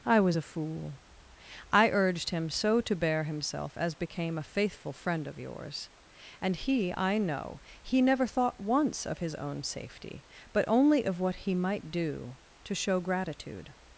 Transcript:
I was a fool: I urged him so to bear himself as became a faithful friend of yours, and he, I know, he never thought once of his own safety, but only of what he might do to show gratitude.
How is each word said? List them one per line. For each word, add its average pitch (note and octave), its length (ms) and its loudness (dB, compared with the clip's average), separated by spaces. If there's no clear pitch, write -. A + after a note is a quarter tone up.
I A#3 140 6
was F#3 180 4
a E3 60 2
fool: D#3 520 -6
I G#3+ 160 6
urged F#3 400 2
him E3 200 -2
so A3 320 2
to A3 140 -2
bear D#3 300 0
himself D3 520 -6
as E3 180 -4
became E3 440 -4
a D3+ 40 -6
faithful G3 500 -4
friend D#3+ 340 -4
of C#3+ 120 -12
yours, - 500 -10
and F#3 140 0
he, G#3+ 400 0
I F#3+ 220 0
know, D#3+ 440 -2
he C4 200 2
never B3+ 260 4
thought B3 340 0
once B3+ 440 0
of - 140 -4
his D#3+ 160 -4
own C#3+ 280 -6
safety, - 600 -10
but G#3 140 4
only C#4 360 6
of F3+ 160 -2
what F#3 180 0
he F#3+ 180 -2
might F#3 360 -2
do C#3 440 -4
to G3+ 100 -6
show F#3 260 0
gratitude. E3+ 720 -6